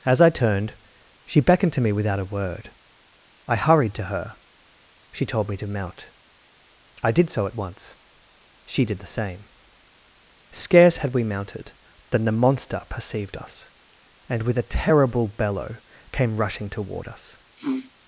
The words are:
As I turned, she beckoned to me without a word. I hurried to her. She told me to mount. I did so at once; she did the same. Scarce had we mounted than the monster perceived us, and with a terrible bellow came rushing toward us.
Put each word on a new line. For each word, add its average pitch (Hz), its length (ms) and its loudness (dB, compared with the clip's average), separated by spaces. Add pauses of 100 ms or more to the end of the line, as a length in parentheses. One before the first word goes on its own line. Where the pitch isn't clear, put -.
As 131 180 4
I 170 100 8
turned, 107 420 0 (520)
she - 160 4
beckoned 175 320 2
to 135 80 0
me 113 100 2
without 101 280 -2
a 98 60 -6
word. 98 480 -6 (760)
I 120 80 0
hurried 139 400 4
to 98 100 -6
her. 95 320 -6 (760)
She - 140 -4
told 107 240 -2
me 101 80 -6
to 104 100 -8
mount. 98 420 -8 (960)
I 113 80 2
did 165 180 4
so 104 160 -2
at 98 100 -8
once; 95 420 -10 (680)
she - 180 0
did 107 140 -2
the 92 160 -8
same. 101 320 -6 (1040)
Scarce 175 480 6
had 127 160 -4
we 123 100 0
mounted 101 500 -6 (360)
than 110 160 0
the 113 60 2
monster 120 580 0
perceived - 480 -4
us, - 320 -14 (580)
and 120 140 -2
with 113 160 0
a - 180 -2
terrible 123 520 4
bellow 104 540 -4 (300)
came 113 260 0
rushing 104 300 -4
toward 95 400 -8
us. - 360 -16 (680)